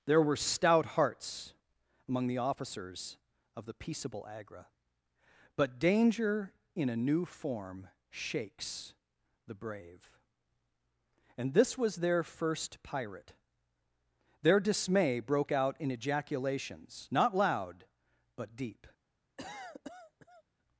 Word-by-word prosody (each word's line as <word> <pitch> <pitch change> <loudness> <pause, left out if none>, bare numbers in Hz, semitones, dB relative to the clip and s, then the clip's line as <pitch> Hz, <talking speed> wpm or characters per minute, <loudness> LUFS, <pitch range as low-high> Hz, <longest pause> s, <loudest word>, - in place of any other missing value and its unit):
There 155 +3 +7
were 150 -2 +3
stout 165 +1 +5
hearts - - -1 0.5
among 125 -1 0
the 125 +1 -2
officers 120 - -5 0.4
of - - -12
the - - -10
peaceable - - -8
Agra; - - -15 0.9
but 130 -4 0
danger 210 +2 +3 0.2
in 150 -8 0
a 115 - -3
new 145 +9 +2
form 95 - -8 0.2
shakes - - -6 0.5
the 115 - -11
brave; 100 -5 -13 1.2
and 130 +2 -3
this 250 +1 +5
was 225 -7 0
their 175 0 +2
first 160 0 -4
pirate: 120 -9 -8 1.1
their 170 +6 +7
dismay 190 - +2
broke 145 +6 0
out 135 -1 +1
in 140 -4 -2
ejaculations 135 +1 -4
not 240 - +4
loud 95 - 0 0.5
but 115 - -10
deep.... 115 -5 -9
140 Hz, 105 wpm, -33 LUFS, 120-175 Hz, 1.2 s, There